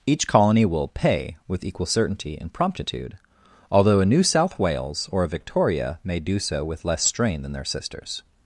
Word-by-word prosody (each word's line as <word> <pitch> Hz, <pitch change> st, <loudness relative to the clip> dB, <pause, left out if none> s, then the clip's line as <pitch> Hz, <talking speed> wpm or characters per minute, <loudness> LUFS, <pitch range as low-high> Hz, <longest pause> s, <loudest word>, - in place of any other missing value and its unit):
Each 145 Hz, +3 st, +2 dB
colony 110 Hz, +2 st, +6 dB
will 80 Hz, -7 st, -1 dB
"pay" 80 Hz, -, -1 dB
with 95 Hz, 0 st, -5 dB
equal 95 Hz, -1 st, -6 dB
certainty 100 Hz, -9 st, -1 dB
and 85 Hz, +2 st, -12 dB
promptitude, 90 Hz, -, -4 dB, 0.5 s
although 100 Hz, +1 st, +6 dB
a 95 Hz, -, +4 dB
New 135 Hz, -, +5 dB
South 180 Hz, -1 st, +3 dB
Wales 75 Hz, -7 st, -2 dB
or 95 Hz, -2 st, +1 dB
a 90 Hz, -, -2 dB
Victoria 85 Hz, -, -2 dB
may 85 Hz, -2 st, -4 dB
do 95 Hz, +5 st, -3 dB
so 90 Hz, -7 st, -3 dB
with 80 Hz, +1 st, -8 dB
less 85 Hz, -1 st, -1 dB
strain 100 Hz, -12 st, +1 dB
than 70 Hz, -, -10 dB
their 70 Hz, -1 st, -9 dB
sisters. -, -, -7 dB
95 Hz, 185 wpm, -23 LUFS, 80-105 Hz, 0.5 s, colony